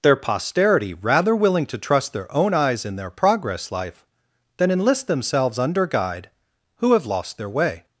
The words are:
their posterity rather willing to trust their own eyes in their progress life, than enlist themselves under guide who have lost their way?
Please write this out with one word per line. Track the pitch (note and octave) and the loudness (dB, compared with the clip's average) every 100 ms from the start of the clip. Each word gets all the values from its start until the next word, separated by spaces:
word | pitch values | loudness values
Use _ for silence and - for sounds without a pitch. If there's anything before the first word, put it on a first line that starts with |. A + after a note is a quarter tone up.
their | D3 | 6
posterity | C3+ - G2+ - - G3+ F#3+ G2+ | 4 0 -4 -2 0 2 2 0
rather | F2+ G#2 D3 F#3+ | -6 0 2 2
willing | A3+ G3+ F3+ C#3+ | 2 2 0 -2
to | A2 | -8
trust | - C#3 - | 0 0 0
their | G#2 F#2 | -8 -4
own | C3+ G3+ | 0 0
eyes | E3+ C#3+ A#2+ | 2 0 -2
in | G#2+ | -6
their | G2 F#2+ | -8 -10
progress | - F#3+ A3 C3 F2+ - | 2 2 2 -2 -8 -6
life, | F#2 F#2 - _ _ _ _ _ - | -6 -6 -10 _ _ _ _ _ 0
than | F3+ | 2
enlist | F#3 G#3+ C4 - | 2 2 0 0
themselves | D3 A2+ C#3 C3 A2+ | -4 0 0 0 0
under | C3 F3+ F3+ | -2 0 0
guide | A#2+ F#2 F2+ F2+ _ _ _ _ _ | 0 -2 -6 -12 _ _ _ _ _
who | B3 | 2
have | A3+ | 2
lost | A#2+ F#2+ - - | 2 -4 -4 -10
their | G#2 | -6
way? | A#2 E3 E2 _ _ | -2 -2 -4 _ _